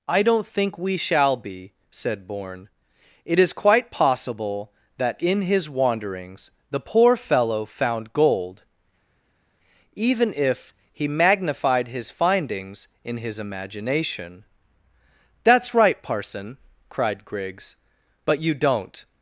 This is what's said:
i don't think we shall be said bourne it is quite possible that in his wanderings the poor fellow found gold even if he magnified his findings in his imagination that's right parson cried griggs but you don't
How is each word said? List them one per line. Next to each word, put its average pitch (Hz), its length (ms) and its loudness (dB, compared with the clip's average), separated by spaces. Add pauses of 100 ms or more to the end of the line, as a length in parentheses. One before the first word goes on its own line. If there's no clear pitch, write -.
i 190 160 2
don't 226 240 2
think 202 300 -2
we 185 200 -4
shall 143 400 2
be 98 360 -14 (160)
said 104 360 -6
bourne 95 440 -10 (560)
it 170 120 2
is 180 140 4
quite 220 400 2
possible 110 800 -2 (240)
that 123 240 -2
in 190 220 0
his 180 260 0
wanderings 104 840 -2 (180)
the 139 80 -4
poor 233 380 4
fellow 113 500 0
found 117 460 -4
gold 101 500 2 (1300)
even 226 380 0
if 135 400 -2 (180)
he 147 160 -4
magnified 147 800 2
his 120 220 -6
findings 107 800 -2 (160)
in 120 100 -6
his 113 220 -8
imagination 101 1040 -6 (1000)
that's 240 300 4
right 214 280 4
parson 107 560 -6 (320)
cried 107 340 -4
griggs 95 520 -10 (500)
but 151 140 0
you 160 160 -2
don't 123 480 -2 (180)